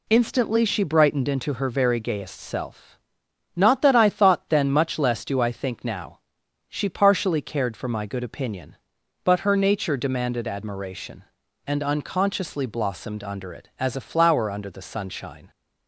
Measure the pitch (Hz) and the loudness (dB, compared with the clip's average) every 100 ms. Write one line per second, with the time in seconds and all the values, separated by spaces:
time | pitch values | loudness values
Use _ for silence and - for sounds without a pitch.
0 | _ 226 233 - 233 226 226 - 170 156 | _ 2 2 -2 0 2 0 0 2 4
1 | 151 147 131 139 151 120 131 123 127 120 | 4 4 0 -2 -2 -2 -2 2 2 2
2 | 113 107 92 - - 104 76 - - _ | -2 -4 -6 -12 -6 -6 -6 -12 -20 _
3 | _ _ _ _ _ 175 202 269 285 247 | _ _ _ _ _ 2 4 6 4 6
4 | 214 - 190 170 _ 151 139 143 165 - | 4 4 4 4 _ 2 4 2 0 0
5 | 135 117 - 135 120 117 135 117 120 95 | 0 0 -2 0 0 -2 -6 -4 -6 -6
6 | 82 - _ _ _ _ _ - 196 - | -10 -18 _ _ _ _ _ -4 -4 4
7 | 202 202 190 160 - 151 123 110 127 113 | 4 4 0 -2 -2 -2 -2 -2 -4 -4
8 | 107 127 120 - 127 98 78 - _ _ | -4 -6 -6 -6 -6 -6 -10 -20 _ _
9 | _ _ - 180 208 202 196 202 - 135 | _ _ 2 2 2 2 2 0 0 -2
10 | 131 131 123 120 110 101 104 98 95 90 | 0 0 -2 -2 -4 -4 -6 -6 -6 -8
11 | - - - _ _ _ - 143 143 147 | -12 -16 -20 _ _ _ -4 -2 0 -2
12 | - 185 196 - 180 147 131 117 104 92 | -2 0 0 -2 -6 -4 -4 -2 -2 -4
13 | 110 107 101 101 92 82 - _ 131 127 | -8 -6 -6 -8 -8 -12 -18 _ -4 -4
14 | - 165 170 143 107 101 98 98 - 110 | -6 2 4 4 0 -4 -8 -12 -10 -8
15 | 95 - 87 73 76 _ _ _ | -8 -8 -12 -14 -20 _ _ _